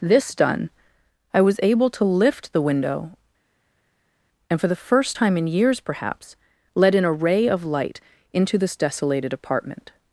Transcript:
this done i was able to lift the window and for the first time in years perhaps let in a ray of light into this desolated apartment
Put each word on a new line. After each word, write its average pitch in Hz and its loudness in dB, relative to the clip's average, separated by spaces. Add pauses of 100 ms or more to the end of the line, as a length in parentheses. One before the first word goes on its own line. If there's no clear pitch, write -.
this 208 2
done - -2 (600)
i 196 4
was 196 2
able 233 2
to - -4
lift 196 0
the 165 0
window 143 -4 (1300)
and 165 0
for - 0
the 175 -2
first 262 0
time 196 0
in 165 -2
years 226 0
perhaps - -8 (400)
let 190 6
in 190 2
a 170 2
ray 170 0
of 185 -2
light 147 -4 (320)
into 185 0
this 185 -2
desolated 139 -2
apartment - -8 (180)